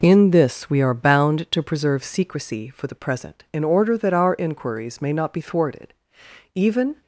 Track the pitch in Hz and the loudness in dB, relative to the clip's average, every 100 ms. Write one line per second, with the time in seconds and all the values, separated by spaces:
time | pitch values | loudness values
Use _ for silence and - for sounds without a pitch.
0 | 170 196 202 175 131 - - 143 131 120 | 6 6 6 6 4 0 -2 0 0 2
1 | 143 143 147 151 - 175 147 151 147 139 | 2 4 2 0 -2 -6 -4 -2 0 -2
2 | - - 185 143 - 110 113 - 131 - | -4 -6 -4 -6 -8 -10 -10 -10 -10 -8
3 | - 127 - - _ 151 156 180 214 226 | -6 -6 -8 -20 _ -4 0 2 2 0
4 | 196 175 180 - 165 151 127 110 117 - | 0 2 2 0 -4 -4 -6 -6 -8 -6
5 | 143 151 156 170 - 170 151 - - _ | -4 -2 -4 -6 -4 -2 -2 -4 -20 _
6 | _ _ - - _ 185 214 233 262 302 | _ _ -20 -20 _ 0 0 0 -4 -6